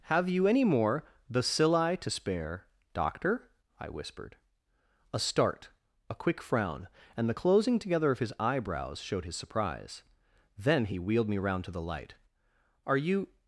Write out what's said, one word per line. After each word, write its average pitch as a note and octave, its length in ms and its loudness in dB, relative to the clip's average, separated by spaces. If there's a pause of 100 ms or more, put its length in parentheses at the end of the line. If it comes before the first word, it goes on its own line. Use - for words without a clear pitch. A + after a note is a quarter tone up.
"Have F3 260 2
you F#3 180 4
any B3+ 160 6
more B2+ 420 4 (260)
bacilli E3 640 2
to - 120 -8
spare, F2 580 -4 (260)
doctor?" E3 560 -2 (300)
I D2+ 100 -10
whispered. - 480 -12 (760)
A A2+ 60 -2
start, - 500 0 (400)
a - 60 -6
quick - 260 -2
frown, F#2+ 460 -2 (300)
and A#2 120 0
the A#2 40 0
closing G#3 480 2
together E3 320 2
of B2 80 0
his A2 200 -2
eyebrows F#2+ 600 -4
showed F#2 260 -4
his E2+ 120 -8
surprise. D2 640 -6 (540)
Then B2+ 280 2
he F#2 140 -4
wheeled G#2+ 300 2
me G#2 80 0
round F#2+ 280 0
to F#2+ 60 -10
the E2+ 100 -8
light. E2 340 -8 (680)
"Are C#3 120 0
you F#3 320 -2 (180)